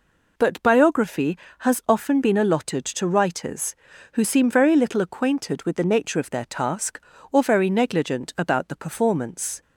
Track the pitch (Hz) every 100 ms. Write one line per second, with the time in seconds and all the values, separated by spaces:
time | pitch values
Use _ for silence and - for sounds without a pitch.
0 | _ _ _ _ 233 - 233 233 311 277
1 | 214 - 143 180 - _ 254 247 - 220
2 | - 277 247 202 214 156 - 135 - -
3 | 180 196 196 170 - - - - _ -
4 | - - 214 277 254 247 285 320 240 214
5 | 180 - 254 277 - 143 - 170 180 226
6 | - - - 123 120 - 127 185 - -
7 | _ - - 277 254 208 190 196 247 170
8 | 147 127 127 - 185 131 - 143 160 -
9 | 226 170 120 - - - _